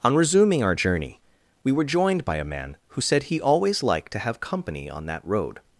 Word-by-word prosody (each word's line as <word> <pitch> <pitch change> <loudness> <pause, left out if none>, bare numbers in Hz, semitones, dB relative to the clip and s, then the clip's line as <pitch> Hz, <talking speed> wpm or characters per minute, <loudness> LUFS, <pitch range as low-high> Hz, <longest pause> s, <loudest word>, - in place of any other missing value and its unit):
On 120 +4 +4
resuming 170 - +5
our 95 - +3
journey, 85 -5 -1 0.4
we 135 +1 +1
were 160 +2 +2
joined 175 +3 +1
by 85 -6 -3
a 75 - -5
man 70 -1 -9
who 130 - -6
said 145 +3 +2
he 160 +2 -3
always 190 +8 +2
liked - - -1
to - - -5
have 115 -1 -5
company 75 - -7
on 75 +1 -11
that 80 0 -7
road. - - -3
135 Hz, 215 wpm, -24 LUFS, -, 0.4 s, resuming